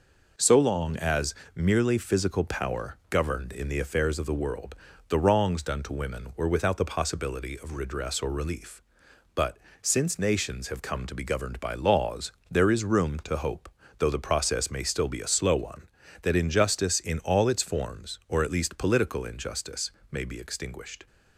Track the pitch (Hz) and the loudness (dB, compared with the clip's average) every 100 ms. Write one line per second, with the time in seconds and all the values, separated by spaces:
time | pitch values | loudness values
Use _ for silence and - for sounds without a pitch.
0 | _ _ _ - - 123 139 90 82 78 | _ _ _ -2 6 8 8 2 0 -2
1 | 82 76 73 - - - 87 107 120 120 | 0 0 -2 -6 -14 0 4 4 4 2
2 | - 98 95 95 85 - 65 58 55 - | 2 0 2 0 -2 -2 -4 -4 -6 -14
3 | _ 90 73 65 64 62 71 71 67 80 | _ 0 2 -2 -6 -6 -2 -2 0 0
4 | 78 76 76 73 71 60 - - - - | 0 0 -2 -2 -2 -6 -10 -16 -20 -20
5 | _ 82 92 107 101 85 - 71 71 71 | _ 4 6 6 4 0 -2 -6 -4 -6
6 | 69 60 64 69 82 85 92 92 95 - | -4 -6 -10 -2 2 2 2 0 -2 0
7 | 82 - 69 64 64 69 - 71 65 69 | -2 -2 -6 -6 -8 -10 -10 -8 -6 -6
8 | 65 - 69 71 78 - - - _ _ | -4 -4 -2 -2 -2 -6 -10 -20 _ _
9 | - - _ - 69 - - - - 127 | -20 -20 _ -2 -2 -4 -20 -8 0 2
10 | 160 - 101 104 - 64 64 67 - 69 | 0 0 2 2 0 -6 -8 -8 -6 -6
11 | 62 64 64 67 65 60 60 60 82 92 | -6 -8 -4 -4 -4 -6 -8 0 4 4
12 | 58 58 - _ _ 85 98 117 104 107 | 2 -6 -10 _ _ 4 4 4 4 2
13 | 80 73 - 76 69 58 - _ - - | 2 -2 -4 -2 -2 -6 -14 _ -20 0
14 | 76 71 - 76 - 62 - 67 65 - | 0 0 0 0 2 -2 -2 -4 -4 0
15 | 71 64 - - 95 76 - - - _ | 0 -2 -2 2 4 2 0 -12 -20 _
16 | - - - 87 82 90 104 - 92 - | -20 -6 0 2 4 4 4 2 0 0
17 | - 80 - 95 113 127 - 82 58 57 | -2 -4 2 4 4 2 -2 -2 -4 -10
18 | - - _ 80 78 87 82 - 90 120 | -14 -16 _ 0 2 0 -2 -2 2 2
19 | 107 71 62 58 57 - - - - _ | 2 -2 -6 -8 -8 -8 -10 -8 -8 _
20 | - 71 64 58 - - 64 62 - - | -10 -8 -6 -8 -10 -10 -10 -10 -14 -18
21 | - _ _ | -20 _ _